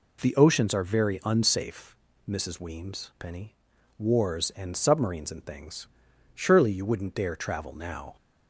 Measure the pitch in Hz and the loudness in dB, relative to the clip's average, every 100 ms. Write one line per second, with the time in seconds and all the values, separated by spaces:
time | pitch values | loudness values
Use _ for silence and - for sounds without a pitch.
0 | _ - 127 139 156 - 107 101 90 110 | _ -2 0 8 6 6 0 0 0 0
1 | 107 92 107 113 110 - - - - _ | 0 -2 0 2 2 0 -4 -12 -20 _
2 | _ _ - 98 95 85 87 82 87 - | _ _ -8 -6 -6 -8 -10 -10 -10 -12
3 | - _ 87 90 107 _ _ _ _ - | -14 _ -12 -10 -14 _ _ _ _ -4
4 | 107 120 98 82 - - 92 90 - 156 | 2 2 2 -2 -6 -6 -8 -2 2 2
5 | 110 82 73 80 - 71 73 - - _ | 0 -4 -8 -10 -12 -14 -14 -16 -18 _
6 | _ _ _ - - 185 120 95 98 110 | _ _ _ -6 6 6 6 0 -2 -2
7 | 95 - 92 82 - 80 71 71 87 73 | -2 -4 -4 -4 -6 -6 -8 -10 -10 -10
8 | 69 - _ _ | -12 -18 _ _